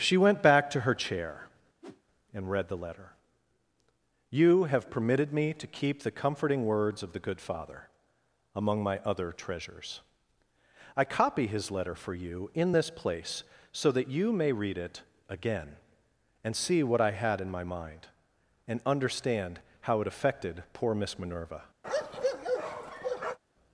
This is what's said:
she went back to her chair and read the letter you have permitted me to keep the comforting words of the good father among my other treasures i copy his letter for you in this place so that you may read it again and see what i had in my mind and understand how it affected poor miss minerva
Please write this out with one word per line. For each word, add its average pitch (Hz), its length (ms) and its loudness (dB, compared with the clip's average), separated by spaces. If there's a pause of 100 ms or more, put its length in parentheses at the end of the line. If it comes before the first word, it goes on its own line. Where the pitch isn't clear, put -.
she - 160 4
went 202 240 8
back 143 300 8
to 143 80 0
her 123 160 4
chair 82 520 -4 (840)
and 95 160 -8
read 95 200 0
the 95 80 -6
letter 87 360 -12 (1160)
you 170 320 6
have 135 260 0
permitted 131 420 0
me 151 220 0
to - 140 -10
keep 143 340 -4
the - 160 -6
comforting 139 480 0
words 107 380 0
of 92 100 -12
the 92 60 -8
good 95 200 -6
father - 520 -10 (640)
among 104 280 0
my 98 220 0
other 92 260 -2
treasures - 680 -10 (960)
i 139 80 4
copy 220 420 2
his 101 240 -4
letter 90 240 -2
for 92 200 -8
you 87 400 -8
in 175 180 2
this 165 200 2
place - 520 -4 (300)
so - 180 4
that 127 160 2
you 170 240 0
may 156 220 2
read 101 260 -2
it 85 240 -8 (260)
again 90 500 -4 (680)
and 113 100 -2
see 170 300 2
what 117 160 4
i 107 100 4
had 101 300 0
in 95 100 -6
my 90 140 -6
mind 82 420 -10 (600)
and 117 180 -2
understand 123 720 0 (220)
how 113 200 0
it 101 60 -2
affected 90 560 -2 (100)
poor 113 220 0
miss 104 240 -4
minerva 85 460 -8 (2000)